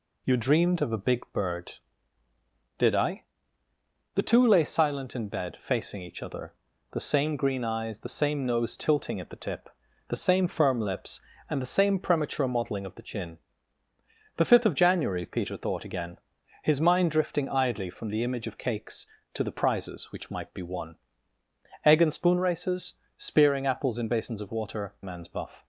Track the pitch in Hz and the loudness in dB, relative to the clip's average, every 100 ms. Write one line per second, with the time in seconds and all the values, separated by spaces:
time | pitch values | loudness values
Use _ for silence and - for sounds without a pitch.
0 | _ _ - 127 120 156 175 175 127 110 | _ _ 0 0 4 4 4 2 0 0
1 | 127 123 - - 92 87 85 - _ _ | 0 0 -2 -2 -2 -4 -8 -18 _ _
2 | _ _ _ _ _ _ _ _ 120 98 | _ _ _ _ _ _ _ _ 2 4
3 | 123 196 _ _ _ _ _ _ _ _ | 0 -4 _ _ _ _ _ _ _ _
4 | _ - - 233 247 190 151 - 151 143 | _ -4 4 4 6 4 4 2 0 0
5 | 131 127 107 98 90 - - 123 - 98 | -6 -6 -4 -4 -6 -8 -2 -2 -2 -8
6 | 90 - - 90 85 _ _ _ _ - | -10 -10 -8 -8 -10 _ _ _ _ -2
7 | - 143 151 151 139 131 117 113 113 104 | 2 2 0 0 -2 0 -2 -2 -4 -6
8 | 120 - 147 147 127 120 117 - - 147 | -4 -2 0 -2 0 0 0 -2 0 0
9 | - 104 87 - - 87 - _ _ _ | 0 -6 -8 -8 -8 -8 -10 _ _ _
10 | _ 123 - 185 185 - 143 123 104 92 | _ 0 2 2 0 2 2 2 -2 -4
11 | - - _ - - 139 131 - 202 196 | -4 -8 _ -20 -6 -4 0 2 2 0
12 | - 165 151 - 131 123 113 101 98 - | 2 0 0 -2 0 0 -2 -4 -6 -10
13 | - 104 85 82 _ _ _ _ _ _ | -8 -6 -6 -10 _ _ _ _ _ _
14 | _ _ _ - 165 240 175 143 175 185 | _ _ _ -2 6 6 6 2 2 2
15 | 123 90 90 120 101 101 107 90 101 95 | 0 -2 -2 -4 -4 -4 -4 -4 -4 -6
16 | 85 - _ _ _ _ - 139 165 180 | -6 -10 _ _ _ _ 0 2 4 4
17 | 175 156 147 - 135 135 127 104 92 - | 4 2 0 -2 -2 0 0 -2 -6 -4
18 | 113 107 123 127 113 - - 107 - - | -4 -2 -2 -2 -6 -6 -4 -4 -4 -4
19 | - _ _ - 110 - 135 110 90 80 | -4 _ _ -4 -4 0 0 0 -4 -8
20 | - 101 - 92 85 - 87 90 82 85 | -8 -10 -6 -6 -6 -8 -6 -6 -8 -14
21 | _ _ _ _ _ _ _ - 151 156 | _ _ _ _ _ _ _ 0 4 4
22 | 160 - 175 180 180 170 - 180 - - | 4 2 2 2 0 -2 -2 -2 -2 -4
23 | _ _ - - 147 139 135 127 131 113 | _ _ 0 4 4 4 -2 0 -2 -2
24 | 110 117 - 107 101 113 107 107 101 _ | -2 -2 -2 -6 -4 -4 -4 -6 -8 _
25 | 98 87 85 95 85 - | -10 -8 -6 -6 -8 -12